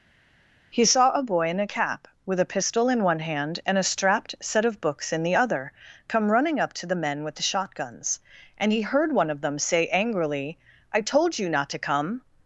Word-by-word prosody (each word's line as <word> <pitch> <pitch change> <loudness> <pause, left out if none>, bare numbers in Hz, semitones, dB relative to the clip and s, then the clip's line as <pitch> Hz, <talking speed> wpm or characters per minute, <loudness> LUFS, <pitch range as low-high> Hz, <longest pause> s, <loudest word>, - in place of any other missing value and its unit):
He 235 -2 +5
saw 255 +3 +7
a - - 0
boy 175 -10 0
in 175 +4 -3
a 205 - 0
cap, - - -3 0.2
with 190 -1 -2
a 180 - +3
pistol 230 +5 +1
in 245 -4 +2
one 170 -3 +2
hand 160 +1 -4
and 190 +1 +2
a 190 - +3
strapped 195 +3 +1
set 215 0 +1
of 230 -3 -1
books 155 +1 -3
in 160 0 -1
the 175 +2 +1
other, 250 +1 +1 0.3
come 215 -2 +1
running 285 +6 +3
up - - 0
to 175 - -8
the 185 +1 -1
men 150 -2 -3
with 155 - -8
the - - -11
shotguns 195 0 -2 0.4
and 205 +2 +2
he 225 - +2
heard 280 +9 +1
one 170 - +2
of 145 -2 -5
them 145 -2 -3
say 165 +5 +2
angrily: 165 -7 -1 0.4
"I 215 - +3
told 300 +9 +2
you 190 -5 -2
not 140 -2 0
to - - -6
come." 155 - -2
190 Hz, 215 wpm, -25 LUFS, 160-225 Hz, 0.4 s, saw